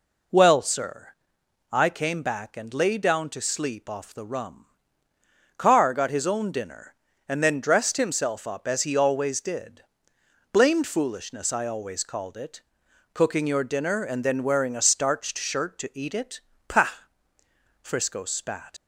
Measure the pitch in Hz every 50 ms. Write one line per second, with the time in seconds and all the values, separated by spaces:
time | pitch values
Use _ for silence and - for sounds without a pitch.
0 | _ _ _ _ _ _ - 185 185 175 156 131 - - - - 110 90 - -
1 | - - _ _ _ _ _ _ _ _ _ _ _ _ - 123 151 175 170 -
2 | 156 160 170 165 135 139 113 104 107 - - 113 110 113 120 135 170 190 220 220
3 | 190 185 165 160 160 151 - 131 - - - - 151 139 113 104 _ - 107 98
4 | 92 - - 113 107 104 127 131 117 92 69 53 - _ _ _ _ _ _ _
5 | _ _ _ _ _ _ _ _ _ _ _ - - 208 254 254 170 131 127 143
6 | 139 123 143 143 131 175 202 220 214 196 143 131 110 85 67 55 55 - _ _
7 | _ _ _ _ _ - 139 147 156 156 151 139 120 147 160 214 247 - - -
8 | 254 190 147 - 143 120 110 - - 117 98 95 _ - 131 127 - 151 139 139
9 | 139 139 139 135 143 143 135 - _ 190 175 127 87 - - - _ _ _ _
10 | _ _ _ _ _ _ _ _ _ _ - 196 247 294 330 330 285 - - 165
11 | 147 127 107 95 - - - 107 - - 131 120 120 117 113 107 101 98 92 90
12 | - - - 107 95 92 90 110 131 156 - - _ _ _ _ _ _ _ _
13 | _ _ _ - 165 160 - 156 151 147 143 139 135 123 143 139 147 170 196 214
14 | 202 131 127 123 123 135 131 135 123 135 139 139 135 127 120 117 113 - - -
15 | 143 135 147 151 - - - - - - - 160 160 175 _ - - - _ 139
16 | 135 147 - 214 254 _ - - _ _ _ _ _ _ - 220 170 - - -
17 | _ _ _ _ _ _ _ _ _ _ _ _ _ _ _ _ _ - - 127
18 | - - - 104 92 - - - _ 123 104 87 - - - - _